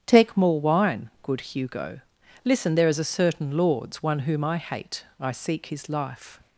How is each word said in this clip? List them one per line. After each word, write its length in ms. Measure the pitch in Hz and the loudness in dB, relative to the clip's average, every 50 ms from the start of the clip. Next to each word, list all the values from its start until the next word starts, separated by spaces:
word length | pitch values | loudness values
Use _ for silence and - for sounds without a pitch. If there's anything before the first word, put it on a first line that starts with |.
| _ | _
Take 300 | - 240 226 226 226 - | 8 8 8 8 6 2
more 240 | 196 185 180 160 151 | 2 4 4 2 2
wine, 500 | 147 151 156 180 214 190 123 104 120 113 _ _ - | 2 2 2 4 2 0 0 -4 -8 -14 _ _ -6
good 180 | - 135 123 | -6 -6 -4
Hugo. 600 | - - - 139 131 127 - - 69 78 - 131 _ _ _ _ _ _ - - _ | -6 -10 -8 -8 -8 -6 -6 -8 -8 -8 -10 -16 _ _ _ _ _ _ -20 -8 _
Listen, 320 | 247 262 247 - 175 156 | 0 0 0 0 0 2
there 120 | 165 170 | 4 4
is 120 | 160 151 151 | 4 2 0
a 40 | 156 | -4
certain 520 | - - - 180 170 156 - 151 139 139 | -4 0 0 0 0 0 -2 -6 -4 0
lords, 460 | 160 180 175 147 113 - - - - | 0 2 2 0 0 -4 -12 -12 -6
one 180 | - 156 151 147 | -4 -2 -2 -2
whom 240 | 123 156 156 147 147 | -2 -2 -2 -2 -2
I 140 | 151 170 | -4 -4
hate. 480 | 165 - - 135 107 - - - - - - _ _ | -6 -6 -8 -10 -10 -8 -12 -14 -16 -16 -20 _ _
I 120 | 139 131 | -8 -8
seek 360 | 120 - - - 160 - - | -8 -6 -6 -6 -6 -6 -6
his 240 | - 156 139 - - | -10 -10 -10 -8 -6
life. 520 | 151 147 139 131 127 - - - - - _ _ _ | -6 -6 -6 -6 -10 -16 -20 -20 -20 -20 _ _ _